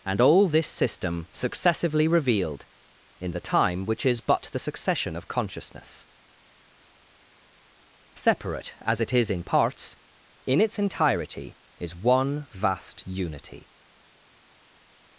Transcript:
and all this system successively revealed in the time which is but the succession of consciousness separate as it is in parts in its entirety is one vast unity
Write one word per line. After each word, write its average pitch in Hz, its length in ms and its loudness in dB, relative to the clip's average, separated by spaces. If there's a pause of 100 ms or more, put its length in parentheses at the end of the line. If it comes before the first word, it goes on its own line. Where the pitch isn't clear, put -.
and 98 140 -2
all 165 280 6
this 160 200 2
system 87 640 0
successively 156 760 0
revealed 113 580 0 (540)
in 90 120 -4
the 85 80 -4
time 95 460 0
which 110 200 -4
is 123 140 2
but - 320 -2
the 127 80 -4
succession - 580 -2
of 85 120 -10
consciousness - 800 -6 (2000)
separate - 680 -2
as 113 200 4
it 107 100 0
is 120 180 4
in 87 140 0
parts - 540 0 (480)
in 170 160 4
its 214 180 0
entirety 98 760 -2 (200)
is 85 200 -6
one 135 540 2
vast 95 540 -2
unity 90 640 -6 (1500)